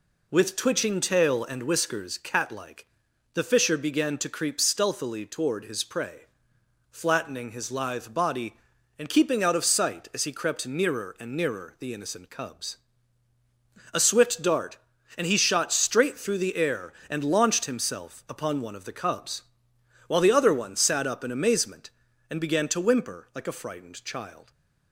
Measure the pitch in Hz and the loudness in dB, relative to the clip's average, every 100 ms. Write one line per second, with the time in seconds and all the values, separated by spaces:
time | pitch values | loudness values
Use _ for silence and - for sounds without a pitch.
0 | _ _ _ 156 185 - 254 - 220 190 | _ _ _ 4 4 2 0 2 0 0
1 | - 185 160 123 117 127 123 165 - 113 | 2 4 4 2 -2 -6 -2 0 0 -6
2 | 90 - - 180 151 107 85 - _ _ | -8 -10 -2 -2 -2 -8 -16 -20 _ _
3 | _ _ _ 170 - 247 - 156 151 143 | _ _ _ -6 2 4 4 0 0 -2
4 | 151 143 156 - 156 135 - - 202 - | -2 -2 -6 -4 -4 0 0 2 0 0
5 | 127 110 104 - 156 107 107 107 - 175 | -6 -6 -8 -2 0 -2 -6 -8 -6 -6
6 | 107 80 - _ _ _ _ _ _ - | -6 -10 -20 _ _ _ _ _ _ -4
7 | 165 160 160 127 120 120 113 131 127 123 | 0 0 0 -8 -8 -10 -8 -4 -4 -6
8 | 110 123 175 127 113 _ _ _ _ - | -6 -2 0 -2 -6 _ _ _ _ -14
9 | 151 294 311 240 180 170 - - 170 87 | 2 4 4 4 4 2 2 2 0 -2
10 | - - 151 131 160 156 131 143 190 127 | -10 -6 -6 -2 -4 -4 -6 -2 0 -2
11 | 95 - 117 143 165 101 85 _ 127 110 | -6 -12 -8 -4 -2 -4 -10 _ -10 -8
12 | 95 90 90 - 110 78 - - _ _ | -10 -12 -14 -12 -12 -10 -12 -12 _ _
13 | _ _ _ _ _ _ _ - - 165 | _ _ _ _ _ _ _ -20 -8 2
14 | - 220 233 - 170 151 90 - _ _ | 4 6 4 4 2 0 -2 -12 _ _
15 | _ - 175 208 - 180 156 - - 214 | _ -8 0 4 4 2 2 0 4 4
16 | 285 - - 202 185 170 156 110 87 - | 4 0 -4 0 0 0 0 -2 -8 -18
17 | - 147 143 190 233 - - 120 - 104 | -8 -4 2 4 4 2 -4 -4 -4 -6
18 | 85 - - 135 156 147 113 101 92 - | -12 -18 -16 -4 -2 -2 -4 -10 -12 -4
19 | 180 104 - - _ _ _ _ _ _ | -4 -4 -6 -10 _ _ _ _ _ _
20 | _ 170 185 262 254 135 101 95 - 147 | _ 4 6 8 6 4 -2 0 2 2
21 | 139 117 123 123 202 226 104 82 - _ | -2 -4 -6 0 2 2 0 -6 -20 _
22 | _ _ _ 160 165 156 151 175 185 247 | _ _ _ -6 0 0 0 0 2 2
23 | - 90 - 135 175 - 117 90 87 87 | 0 -14 -14 -10 -8 -8 -10 -12 -14 -16
24 | - 131 98 80 - _ _ _ _ | -12 -10 -12 -16 -20 _ _ _ _